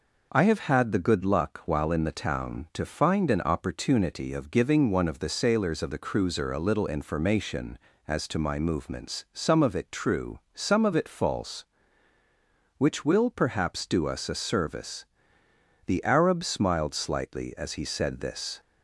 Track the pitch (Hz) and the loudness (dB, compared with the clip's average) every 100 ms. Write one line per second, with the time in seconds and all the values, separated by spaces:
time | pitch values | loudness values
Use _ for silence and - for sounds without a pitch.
0 | _ _ _ 131 196 214 - 131 120 98 | _ _ _ 4 4 4 4 4 4 2
1 | - 107 95 95 76 - - 76 78 85 | 4 4 4 2 2 -6 -2 0 2 2
2 | 78 - - 67 64 60 78 - 80 - | 0 -2 -2 -2 -4 -8 -10 -8 -8 0
3 | 156 202 170 98 - 85 - - - 127 | 2 2 2 2 2 0 -2 -4 2 2
4 | 87 - 65 69 71 117 123 151 131 92 | 2 -2 -6 -6 -2 0 4 4 4 4
5 | 87 73 78 - 123 113 90 80 73 73 | 0 -2 -6 0 2 2 0 -4 -6 -6
6 | - 110 92 80 67 69 90 104 95 76 | -4 0 0 0 -4 -2 0 0 0 -4
7 | - 78 87 107 - 67 60 58 _ _ | -4 0 2 0 -2 -8 -8 -12 _ _
8 | - 76 - 82 76 73 82 78 - 64 | -6 -4 -4 -2 -2 0 0 -2 -4 -12
9 | - - - - - 160 135 85 - - | -10 -12 -12 -6 2 2 2 0 -6 -4
10 | - 80 60 57 _ - - 214 220 156 | -2 -2 -4 -12 _ -10 0 2 2 0
11 | - - 78 62 57 - - _ _ _ | -4 -2 -2 -2 -8 -14 -16 _ _ _
12 | _ _ _ _ _ _ _ _ 147 - | _ _ _ _ _ _ _ _ 0 2
13 | 139 196 240 - 135 110 85 - - 101 | 2 2 2 0 0 0 -2 -4 -2 0
14 | 71 67 - 78 - 110 78 60 - - | 0 -4 -6 -6 -2 -2 -2 -6 -12 -14
15 | - _ _ _ _ _ _ _ - 90 | -16 _ _ _ _ _ _ _ -2 -2
16 | - 139 175 175 - - 98 85 76 - | 4 4 4 2 -4 0 2 2 0 -4
17 | - 71 65 65 62 - 76 - 76 - | -4 -4 -4 -8 -8 -8 -8 -6 -8 -2
18 | 76 64 64 - - - _ _ | -2 -2 -8 -8 -10 -12 _ _